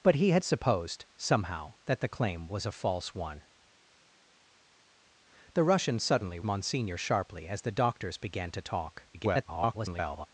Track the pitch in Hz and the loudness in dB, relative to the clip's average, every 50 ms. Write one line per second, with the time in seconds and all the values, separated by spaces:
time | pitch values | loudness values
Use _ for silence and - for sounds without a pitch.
0 | - 196 165 139 190 196 165 185 - - 151 - - 131 110 90 85 82 - - | 6 6 6 8 6 6 6 4 4 2 0 2 4 2 2 2 0 -6 -8 -12
1 | - _ _ - - - 143 113 95 87 87 80 76 73 - _ _ - 135 - | -12 _ _ -10 0 2 2 2 2 -2 -6 -8 -8 -12 -16 _ _ -4 -2 -2
2 | - 123 - - 120 104 87 82 82 82 101 104 - 113 - - - 104 92 90 | -2 -6 -2 -2 -2 -2 -2 -4 -8 -6 -6 -6 -6 -6 -6 -2 -2 -2 -2 -2
3 | - - - 98 85 78 76 78 - _ _ _ _ _ _ _ _ _ _ _ | -6 -8 -8 -6 -8 -6 -8 -12 -16 _ _ _ _ _ _ _ _ _ _ _
4 | _ _ _ _ _ _ _ _ _ _ _ _ _ _ _ _ _ _ _ _ | _ _ _ _ _ _ _ _ _ _ _ _ _ _ _ _ _ _ _ _
5 | _ _ _ _ _ _ - - - - _ 180 160 165 190 180 - - 123 110 | _ _ _ _ _ _ -20 -20 -20 -2 _ 4 6 6 4 4 4 0 0 0
6 | - - 147 113 98 90 87 85 90 107 101 98 92 - - 135 117 98 87 87 | 2 2 2 2 2 -4 -6 -4 -2 -2 -2 -2 -2 -2 -2 -2 -2 -2 -4 -4
7 | - - 123 101 92 - 98 82 80 82 104 104 - 120 101 - 123 120 - - | 0 2 2 2 2 -2 -8 -12 -8 -6 -8 -4 -4 -4 0 2 2 2 0 -2
8 | - 90 - - - 104 - 98 90 87 - 98 - - - 90 80 78 _ - | -8 -8 -6 -6 -8 -6 -6 -4 -6 -4 -8 -10 -8 -4 -4 -4 -4 -6 _ -16
9 | - _ - 90 - 107 90 87 - - 80 78 98 113 - - 110 95 87 87 | -20 _ -14 -2 0 2 2 2 0 -2 -4 0 0 0 0 -2 -6 -6 -4 -4
10 | 85 73 71 76 78 _ | -4 -4 -4 -8 -10 _